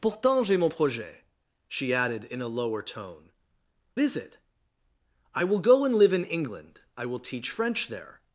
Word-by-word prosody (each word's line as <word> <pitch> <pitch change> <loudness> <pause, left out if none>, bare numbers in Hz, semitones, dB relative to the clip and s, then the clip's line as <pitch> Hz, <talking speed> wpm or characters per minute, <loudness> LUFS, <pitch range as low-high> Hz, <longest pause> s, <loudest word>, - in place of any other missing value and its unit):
Pourtant 235 +4 +2
j'ai 195 -4 +3
mon 165 -3 +2
projet," 145 -8 -3 0.4
she 130 -2 -2
added 120 -3 0
in 125 +1 -9
a 120 - -5
lower 115 -2 -4
tone. - - -10 0.7
"Is 285 -2 +5
it?" - - -9 1.0
"I - - 0
will 205 +3 +2
go 255 +7 +6
and 255 -4 +1
live 200 -2 +7
in 180 -1 +1
England; 115 - -7
I 120 0 -7
will 125 0 -6
teach 125 0 -7
French 235 +1 -1
there." - - -13
165 Hz, 170 wpm, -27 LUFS, -, 1.0 s, live